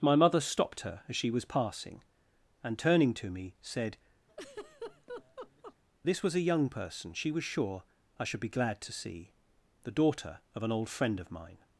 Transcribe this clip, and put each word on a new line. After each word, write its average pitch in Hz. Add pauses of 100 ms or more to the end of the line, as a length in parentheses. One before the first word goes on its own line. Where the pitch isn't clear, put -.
My 143
mother 165
stopped -
her 90
as -
she -
was 117
passing, - (600)
and 113
turning 156
to 107
me, 92
said, 113 (2000)
this 180
was 170
a 175
young 156
person, 87
she -
was 156
sure, 95 (360)
I 120
should -
be 113
glad 117
to -
see, 90 (500)
the 113
daughter 143 (140)
of 110
an 113
old 110
friend 110
of 87
mine. 85 (180)